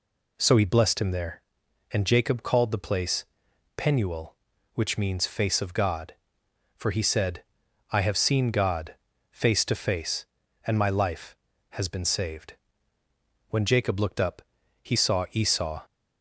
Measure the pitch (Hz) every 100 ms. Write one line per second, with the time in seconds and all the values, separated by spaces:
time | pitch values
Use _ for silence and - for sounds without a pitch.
0 | _ _ _ _ - 120 101 117 110 -
1 | 98 90 85 - _ _ _ _ _ 107
2 | 98 120 - 123 - 123 120 107 - 95
3 | 90 - - _ _ _ _ - 151 139
4 | 98 82 80 _ _ _ _ - 110 -
5 | 98 92 - - 101 - 95 87 98 82
6 | 82 - _ _ _ _ _ _ 113 95
7 | 104 113 92 85 _ _ _ _ _ 104
8 | 95 98 - 139 123 107 95 85 80 -
9 | _ _ _ - 120 104 - 107 - 90
10 | - - - _ _ _ - 110 101 98
11 | 95 82 - - _ _ _ - 92 92
12 | 90 - 87 78 - - _ _ _ _
13 | _ _ _ _ _ 110 104 127 117 98
14 | 104 - 90 - _ _ _ _ - 117
15 | - 95 92 113 107 - 82 78 - _
16 | _ _